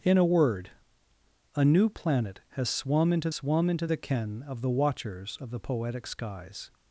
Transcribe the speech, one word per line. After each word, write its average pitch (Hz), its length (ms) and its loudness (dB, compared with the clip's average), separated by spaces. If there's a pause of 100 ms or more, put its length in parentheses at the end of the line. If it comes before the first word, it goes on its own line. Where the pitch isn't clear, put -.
In 185 140 6
a 185 80 6
word, 139 460 2 (840)
a 143 80 4
new 165 240 6
planet 127 520 -2 (140)
has 127 180 -4
swum 156 420 0
into 165 160 0
swum 160 420 0
into 170 160 -2
the 160 120 -2
ken 113 500 -4
of 123 160 -8
the 127 80 0
watchers 120 680 -2
of 120 120 -10
the 117 80 -8
poetic 120 480 -4
skies. 101 640 -12 (200)